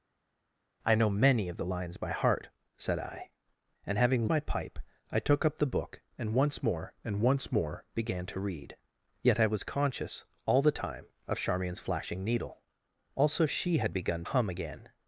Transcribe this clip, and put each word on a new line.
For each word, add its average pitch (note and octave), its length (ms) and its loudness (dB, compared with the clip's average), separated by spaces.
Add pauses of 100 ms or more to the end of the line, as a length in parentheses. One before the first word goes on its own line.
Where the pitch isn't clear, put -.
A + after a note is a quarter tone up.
(840)
"I A2 120 4
know A2 160 4
many A2 360 4
of F2 100 -6
the F2 80 -2
lines F2+ 320 -4
by F2 120 -4
heart," - 400 0 (260)
said F2 220 -2
I. - 320 -8 (560)
And G#2 140 0
having A#2+ 300 2
my D#3+ 100 2
pipe, - 380 -2 (320)
I A#2 100 0
took - 240 2
up D#3 140 0
the C#3+ 140 0
book, - 280 -4 (160)
and A2 180 -2
once C#3+ 280 0
more F#2 400 -2
and G#2 200 -2
once C3+ 300 2
more F2 440 -2
began G2+ 320 -2
to F#2+ 140 -6
read. E2 360 -6 (460)
Yet A#2 160 4
I A2+ 80 6
was G#2 160 0
conscious, - 600 -2 (220)
all B2+ 140 4
the D3 120 4
time, C2+ 340 -8 (220)
of - 100 -2
Charmian's F#2 400 -2
flashing F2+ 460 -4
needle, G2 380 -4 (520)
also D3+ 320 2
she F3 300 0
had G#2+ 160 0
begun F2 320 -2
hum A2 280 0
again. E2 400 -8 (180)